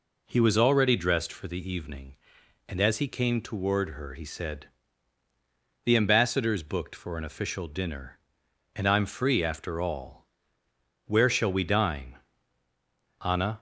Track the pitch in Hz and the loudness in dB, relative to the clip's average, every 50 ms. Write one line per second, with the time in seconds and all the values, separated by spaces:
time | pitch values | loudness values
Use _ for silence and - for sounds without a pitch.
0 | _ _ _ _ _ _ - 123 117 113 95 104 117 131 139 139 135 127 123 98 | _ _ _ _ _ _ 2 4 4 6 6 6 4 6 6 4 4 4 2 2
1 | 80 90 87 82 - - - - - 82 85 92 87 92 90 87 73 71 71 67 | 2 2 2 2 0 -4 -10 -10 -10 -8 -8 -6 -6 -4 -6 -6 -6 -8 -12 -12
2 | 67 67 67 _ _ _ _ - _ _ _ _ _ - 95 90 98 110 110 - | -12 -14 -18 _ _ _ _ -20 _ _ _ _ _ -8 0 2 2 2 2 0
3 | 147 123 - - 123 120 120 117 110 - 117 98 92 98 98 98 98 85 71 69 | -4 -4 -2 -2 0 0 0 -2 -2 -4 -6 -4 0 0 2 0 0 -2 -6 -10
4 | 73 69 67 69 78 73 - - 87 78 73 69 - - _ _ _ _ _ _ | -10 -10 -10 -10 -10 -12 -8 -6 -6 -6 -6 -8 -12 -20 _ _ _ _ _ _
5 | _ _ _ _ _ _ _ _ _ _ _ _ _ _ _ _ _ 120 120 113 | _ _ _ _ _ _ _ _ _ _ _ _ _ _ _ _ _ 2 4 4
6 | 107 98 104 110 123 120 - - 113 113 107 92 78 76 98 90 82 - - - | 4 4 4 4 4 2 0 -2 -2 0 -2 -4 -4 -4 -4 -4 -4 -6 -14 -14
7 | - 92 85 80 80 76 - - 104 - - 98 87 80 73 87 92 85 73 69 | -10 -8 -6 -6 -6 -8 -6 -6 -8 -6 -6 -8 -8 -6 -6 -6 -4 -4 -6 -8
8 | 65 64 - _ _ _ _ _ _ _ _ _ _ _ _ - 95 98 101 104 | -12 -14 -18 _ _ _ _ _ _ _ _ _ _ _ _ 0 2 4 4 4
9 | 101 92 - - 127 139 135 95 82 80 78 - - 90 82 85 90 87 78 69 | 2 -2 -4 -2 0 0 2 2 0 -2 -4 -6 -8 -6 -4 -2 -2 -2 -4 -4
10 | 64 69 67 - _ _ _ _ _ _ _ _ _ _ _ _ _ _ _ _ | -8 -12 -16 -20 _ _ _ _ _ _ _ _ _ _ _ _ _ _ _ _
11 | _ - 104 110 123 123 - - 117 101 92 98 90 82 101 107 107 90 76 71 | _ 0 2 4 4 4 2 0 0 0 0 0 0 2 2 2 2 0 -2 -4
12 | 67 65 67 - _ _ _ _ _ _ _ _ _ _ _ _ _ _ _ _ | -10 -14 -18 -20 _ _ _ _ _ _ _ _ _ _ _ _ _ _ _ _
13 | _ _ _ _ - 92 90 90 92 104 110 107 | _ _ _ _ -2 0 0 2 0 -2 -2 -4